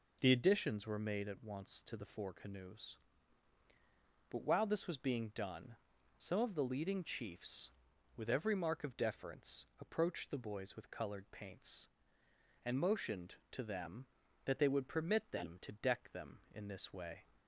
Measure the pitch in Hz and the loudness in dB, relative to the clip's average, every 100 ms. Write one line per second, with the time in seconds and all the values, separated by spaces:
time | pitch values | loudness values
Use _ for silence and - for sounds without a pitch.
0 | _ _ 131 127 170 202 - 104 110 107 | _ _ 8 8 8 6 4 0 0 0
1 | 107 104 101 98 107 101 104 - - 104 | 2 0 -2 -4 -6 -6 -4 -8 -6 -8
2 | - - 98 - 98 98 92 104 - - | -6 -4 -4 -4 -8 -6 -8 -10 -12 -12
3 | - _ _ _ _ _ - - - _ | -20 _ _ _ _ _ -20 -20 -20 _
4 | _ _ _ 120 127 175 214 202 - 147 | _ _ _ -2 2 4 4 0 -2 -2
5 | 135 120 113 - 98 85 104 117 _ _ | 0 0 0 -4 -4 -6 -10 -16 _ _
6 | - _ - 185 233 165 127 131 165 196 | -20 _ -2 2 2 2 0 2 0 0
7 | 156 - 107 87 - - - - _ _ | -2 -4 -4 -6 -4 -2 -4 -8 _ _
8 | _ - 110 131 214 196 165 160 143 - | _ -6 2 2 4 2 0 0 -4 2
9 | 110 - 87 - - - - _ - - | 0 2 -8 -8 -6 -6 -6 _ -4 2
10 | 170 - - 139 110 101 95 - - - | 2 0 -4 -4 -2 -4 -4 -8 -12 -4
11 | 107 101 98 - 98 92 - - - _ | -4 -4 -8 -10 -10 -8 -8 -8 -10 _
12 | _ _ _ _ _ _ 123 127 175 214 | _ _ _ _ _ _ 0 4 4 4
13 | - 95 87 - _ - 110 95 85 101 | 0 -2 -4 -14 _ -6 -2 -2 -4 -6
14 | 131 _ _ _ - 135 143 139 131 165 | -12 _ _ _ -2 4 6 4 2 -2
15 | 160 220 - - 82 87 - 104 127 123 | 2 0 0 -4 -4 -8 -10 0 2 2
16 | - 90 76 - - 107 104 95 - 98 | -2 -10 -8 -14 -14 -10 -6 -6 -6 -6
17 | 85 85 - _ | -8 -8 -16 _